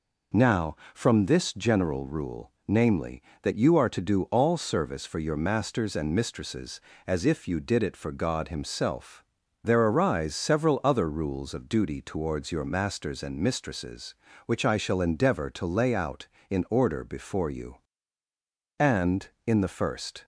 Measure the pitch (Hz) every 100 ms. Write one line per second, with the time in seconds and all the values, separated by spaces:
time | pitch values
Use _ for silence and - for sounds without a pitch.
0 | _ _ _ 135 127 95 80 - - -
1 | 139 113 92 90 - 98 107 107 85 67
2 | 67 76 67 58 - _ - 107 117 90
3 | 60 64 _ _ 104 95 135 170 113 -
4 | 92 98 87 113 147 175 - 98 69 67
5 | - 85 78 73 85 110 101 - 107 95
6 | 76 87 120 - - 67 64 - - -
7 | - 92 117 160 - 82 71 117 95 -
8 | 82 69 82 80 78 80 69 - 120 64
9 | - - _ _ _ _ 107 117 110 127
10 | 190 95 78 - - 151 160 131 135 123
11 | 82 78 76 67 67 78 64 110 92 69
12 | - 78 78 78 69 80 69 90 101 -
13 | 78 67 71 69 107 131 - 65 62 58
14 | - - _ - - 117 123 107 - 92
15 | 87 78 135 107 69 - 90 95 127 107
16 | 78 64 - _ _ 95 87 117 117 71
17 | 60 69 - 98 80 64 60 - _ _
18 | _ _ _ _ _ _ _ _ 147 107
19 | 90 95 - _ - 110 92 - 85 62
20 | - -